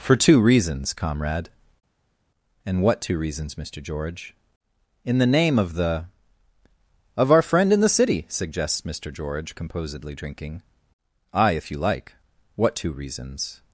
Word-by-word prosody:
"For 130 - +5
two 150 -2 +7
reasons, 90 - +3
comrade." 75 +2 -5 1.1
"And 95 -1 -2
what 115 +3 +3
two 90 - -2
reasons, 80 -1 -6
Mister - - -11
George? 80 +3 -9 0.7
In 125 +1 0
the 125 - +5
name 150 -2 +4
of 85 -5 -2
the" 85 -1 -2 1.1
"Of 130 +3 +3
our 160 +1 +8
friend 190 +4 +3
in 210 0 +5
the 215 - +5
city?" 245 +2 +2
suggests 85 -7 -3
Mister - - -9
George, 75 +1 -8
composedly 75 -3 -9
drinking. 75 +3 -11 0.7
"Aye, - - +4
if - - -6
you 75 - -7
like. - - -3 0.4
What - - +1
two 85 - -5
reasons?" 70 -1 -9
85 Hz, 145 wpm, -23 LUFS, 75-125 Hz, 1.1 s, our